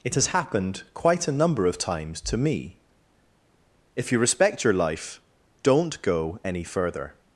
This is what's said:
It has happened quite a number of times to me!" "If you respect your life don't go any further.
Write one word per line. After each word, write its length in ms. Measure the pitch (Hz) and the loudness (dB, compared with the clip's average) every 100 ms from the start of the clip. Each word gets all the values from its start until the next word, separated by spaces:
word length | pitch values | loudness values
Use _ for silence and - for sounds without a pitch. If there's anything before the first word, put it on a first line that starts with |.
It 120 | 123 | 0
has 120 | 139 - | 0 2
happened 560 | 185 160 107 95 95 - | 0 0 -2 -2 -6 -12
quite 340 | - 170 175 165 | 0 2 2 0
a 40 | |
number 340 | 139 165 135 | 0 2 2
of 120 | 90 - | 0 0
times 440 | - 82 78 82 | -4 -4 -6 -8
to 160 | - 113 | -4 0
me!" 440 | 147 104 - - _ _ _ _ _ _ _ _ _ _ _ | 0 -2 -6 -16 _ _ _ _ _ _ _ _ _ _ _
"If 160 | - 120 | -8 0
you 80 | 120 | 2
respect 440 | 120 - 202 - | 2 4 2 4
your 100 | 120 | 2
life 480 | 92 82 80 - - _ _ _ _ | 4 2 -2 -10 -16 _ _ _ _
don't 380 | 135 135 170 - | 4 4 2 -2
go 380 | 101 82 80 95 | 0 0 -2 -6
any 200 | 98 90 | -6 -6
further. 560 | 85 98 87 73 69 - _ | -4 -2 -2 -4 -12 -14 _